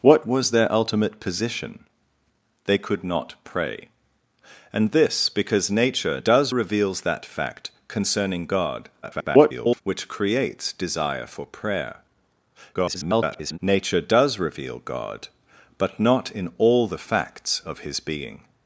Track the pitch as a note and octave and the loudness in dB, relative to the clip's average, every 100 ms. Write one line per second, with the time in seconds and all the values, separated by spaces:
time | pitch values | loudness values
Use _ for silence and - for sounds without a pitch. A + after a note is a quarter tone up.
0 | B2+ D3+ G#2+ C3 B2 A#2 A2 A2 A2+ G#2+ | 8 6 4 0 2 4 4 2 2 0
1 | G#2+ - G#2 F2 A#2 - - - _ _ | 0 -2 -8 -4 -4 -4 -10 -14 _ _
2 | _ _ _ _ _ _ - G2+ - G#2 | _ _ _ _ _ _ 0 0 0 -4
3 | F2+ F2 - - - F2+ D2 G#1 - _ | -2 -4 -4 -18 -8 -4 -4 -6 -16 _
4 | _ _ _ _ - - _ A2 A2 D#3 | _ _ _ _ -20 -20 _ -2 2 4
5 | D3+ - - - G2+ G#2 F2+ G#2 B2+ - | 4 2 -2 -2 0 0 2 2 2 0
6 | F2+ C2+ - B2 C#3 B2+ F#2 G#2 G2 F#2 | -4 -2 4 4 4 -2 -2 0 0 0
7 | F2 D#2+ - - C#2 - - _ _ G#2+ | -4 -4 -6 -6 -6 -8 -18 _ _ -4
8 | G2 G#2+ G2 F2 E2+ F#2+ D#2+ A#1+ - _ | -2 -2 -2 -4 -2 -2 -2 -6 -12 _
9 | - D#2 D#2 G2 D3+ - A#2 A#2+ G2 F#2 | -10 -8 4 6 6 4 -2 -2 -4 -6
10 | - - G2+ A#2+ A2+ - - - F2 E2 | -8 -4 -2 0 -2 -6 -12 -8 -6 -2
11 | D2 C2+ A#1+ - C#2+ - G#2+ F#2+ B1 - | -4 -4 -8 -12 -14 -10 -4 -4 -4 -12
12 | _ _ _ _ _ _ - - F2+ F2+ | _ _ _ _ _ _ -10 -2 -2 -2
13 | F2 A2+ D#2 - D#2 D#2 G2 G2 - F2+ | 0 0 0 -4 -12 -4 0 0 2 -2
14 | D2+ A2+ C#3+ G#2+ D#2+ - C2 B1 - B1 | 2 2 2 0 -4 -4 -12 -12 -8 -8
15 | G#1 G#1+ - _ _ - _ _ F#2+ - | -8 -12 -16 _ _ -20 _ _ -4 2
16 | A2 B2+ - G#2+ F2 - A2+ B2 A2 E2 | 2 2 0 -8 -10 2 4 4 2 -4
17 | - A2 - - - - E2 D2 D2 C#2 | -2 -2 -2 -10 -6 -6 -6 -10 -8 -8
18 | - D2+ B1 G#1+ _ _ | -6 -8 -8 -16 _ _